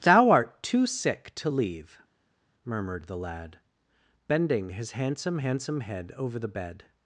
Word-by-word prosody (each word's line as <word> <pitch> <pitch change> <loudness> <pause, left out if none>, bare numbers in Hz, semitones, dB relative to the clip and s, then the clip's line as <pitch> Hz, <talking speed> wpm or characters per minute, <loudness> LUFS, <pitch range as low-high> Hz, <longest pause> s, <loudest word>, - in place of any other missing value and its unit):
"Thou 225 +7 +10
art - - +5
too 250 +1 +3
sick 255 +1 -1
to 155 - -2
leave," 95 - -3 0.7
murmured 95 -8 -5
the 90 +1 -9
lad, 85 -2 -9 0.7
bending 150 - +1
his 110 +4 -8
handsome 140 +8 -2
handsome 135 +1 -2
head 95 -6 -9
over 125 -3 -4
the 115 - -4
bed. 90 -5 -9
120 Hz, 145 wpm, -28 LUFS, 90-150 Hz, 0.7 s, Thou